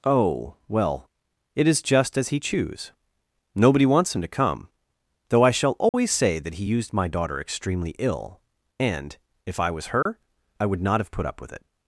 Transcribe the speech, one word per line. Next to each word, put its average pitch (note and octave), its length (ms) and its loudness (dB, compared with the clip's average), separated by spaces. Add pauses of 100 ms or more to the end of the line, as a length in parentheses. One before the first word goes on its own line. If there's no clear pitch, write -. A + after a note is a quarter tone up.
"Oh, F#2 520 2 (120)
well! F2+ 380 -2 (500)
it D3+ 120 2
is D#3+ 140 2
just C3+ 360 2
as C3 120 -2
he C#3+ 100 -2
choose. - 520 -6 (600)
Nobody C3+ 320 6
wants D3+ 300 2
him F#2+ 60 -2
to E2 60 -6
come; E2 420 -4 (600)
though A#2+ 140 6
I B2+ 80 6
shall C3+ 220 0
always A#3+ 380 0
say F2+ 280 0
that D#2+ 160 -8
he G2 100 -6
used A2 300 -2
my F#2+ 160 0
daughter D#2+ 320 -4
extremely F2+ 580 -6
ill; D#2+ 420 -4 (380)
and, D2 380 -4 (280)
if F#2 140 -6
I F2 120 0
was D#2+ 160 -8
her, F#3 320 -2 (420)
I G#2 60 2
would F#2+ 140 0
not G2+ 200 2
have G2+ 100 -6
put D#2+ 160 -4
up - 140 -8
with - 120 -14
it. - 120 -16 (220)